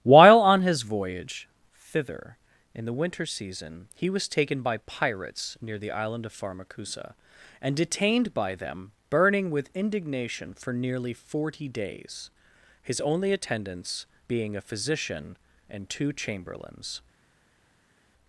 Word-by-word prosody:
While 165 - +14
on 195 -2 +7
his 180 -6 +2
voyage 100 -5 -6 0.4
thither, - - -5 0.4
in 115 - -10
the 115 - -4
winter 170 +6 -3
season, 95 - -9
he 175 - -2
was 195 0 -1
taken 145 -2 0
by 120 -3 -1
pirates 110 - -4
near 110 -2 -8
the 105 +1 -8
island 110 +2 -5
of 110 - -11
Pharmacusa, 95 -2 -10 0.5
and 135 +2 -2
detained 205 +7 +2
by 95 - -2
them, 95 +2 -11 0.2
burning 190 +3 +4
with 145 -3 -3
indignation, 150 - -4
for 125 - -7
nearly 125 0 -3
forty 150 +4 -6
days; 125 -4 -9 0.5
his - - -3
only 170 +7 0
attendants 105 - -4 0.2
being 110 -4 -3
a 100 - -6
physician 105 - -4 0.3
and 100 -2 -13
two 145 0 -3
chamberlains. 100 - -9
125 Hz, 130 wpm, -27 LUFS, 105-165 Hz, 0.5 s, While